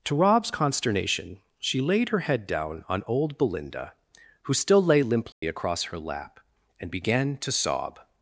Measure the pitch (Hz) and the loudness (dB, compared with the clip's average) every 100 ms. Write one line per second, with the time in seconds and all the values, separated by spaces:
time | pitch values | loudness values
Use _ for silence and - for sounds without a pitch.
0 | - 143 190 226 - - 147 - 127 98 | -2 2 4 4 2 0 0 2 0 0
1 | 90 - 90 90 _ _ - 135 143 202 | 0 -4 -6 -14 _ _ -4 -2 2 0
2 | 240 202 156 127 98 80 78 80 - 92 | 2 0 0 -2 0 -2 -2 -6 -2 -4
3 | - 127 156 139 127 85 71 64 64 _ | 0 -2 -2 0 0 0 -6 -10 -12 _
4 | _ _ - _ - 135 - 202 175 147 | _ _ -20 _ -2 -2 4 4 6 4
5 | 123 117 - _ 80 - 92 87 - 85 | 6 0 0 _ -6 -4 -4 -4 -6 -8
6 | 80 73 73 - _ _ _ _ 87 90 | -8 -8 -10 -18 _ _ _ _ -8 -4
7 | 98 123 139 139 - - - 67 69 - | 0 0 0 -4 -6 -2 -2 -2 -4 -12
8 | - _ | -20 _